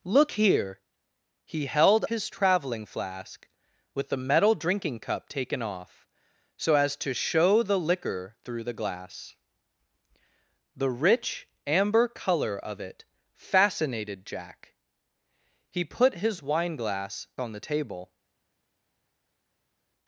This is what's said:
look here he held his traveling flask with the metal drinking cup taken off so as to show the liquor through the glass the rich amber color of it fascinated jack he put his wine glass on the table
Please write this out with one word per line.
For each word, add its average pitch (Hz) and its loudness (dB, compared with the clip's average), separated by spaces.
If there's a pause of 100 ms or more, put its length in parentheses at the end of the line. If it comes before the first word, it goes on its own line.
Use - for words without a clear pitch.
look 247 4
here 135 2 (640)
he 147 -4
held 180 4
his 226 -4
traveling 139 0
flask 95 -10 (460)
with 135 -4
the 135 0
metal 160 4
drinking 160 -2
cup - -6
taken 135 -4
off 95 -8 (480)
so 156 2
as 143 2
to 135 -4
show 190 2
the 196 0
liquor 110 -2
through 117 -6
the 117 -4
glass 92 -6 (1400)
the 135 0
rich 160 0 (180)
amber 208 2
color 127 0
of 101 -8
it 95 -10 (300)
fascinated 117 0
jack - -12 (960)
he 180 -2
put 247 2
his 185 -2
wine 160 -2
glass 98 -6 (120)
on 117 -4
the 104 -8
table 107 -6 (2000)